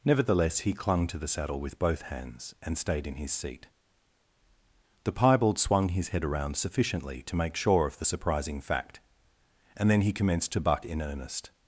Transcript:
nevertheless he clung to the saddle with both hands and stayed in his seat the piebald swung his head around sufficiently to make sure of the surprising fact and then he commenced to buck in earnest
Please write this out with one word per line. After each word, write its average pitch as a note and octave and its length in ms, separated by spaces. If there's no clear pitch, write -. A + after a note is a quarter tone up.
nevertheless A2 560
he G2 140
clung F2+ 340
to E2 120
the D2+ 80
saddle D2 320
with C#2+ 200
both E2+ 240
hands B1+ 600
and E2 140
stayed D2+ 280
in D2 100
his C#2+ 160
seat - 360
the G#2 80
piebald A#2+ 480
swung G2 300
his F2+ 200
head D#2 140
around D2 340
sufficiently C#2+ 680
to - 120
make E2 200
sure F2+ 320
of - 120
the - 60
surprising D2+ 580
fact - 400
and G#2 120
then G#2 140
he G2+ 100
commenced F2+ 400
to E2 80
buck D2+ 240
in D#2+ 160
earnest C#2+ 500